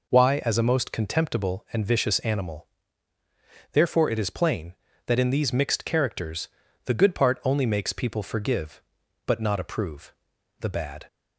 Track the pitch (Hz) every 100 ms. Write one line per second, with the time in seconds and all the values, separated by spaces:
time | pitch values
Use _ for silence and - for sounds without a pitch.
0 | _ 123 127 143 123 110 117 127 - -
1 | 104 - 165 113 95 92 _ 113 101 117
2 | - - 113 104 90 78 _ _ _ _
3 | _ _ _ _ _ - - 143 170 165
4 | 156 110 101 - 170 101 82 - _ _
5 | - 120 123 139 131 123 139 - - 165
6 | 131 - 80 80 - _ _ _ - 113
7 | 196 - 131 127 131 143 123 104 - -
8 | 120 113 - 117 104 113 76 - _ _
9 | _ _ - 113 107 101 87 - 92 73
10 | - _ _ _ _ _ 107 87 76 73
11 | - _ _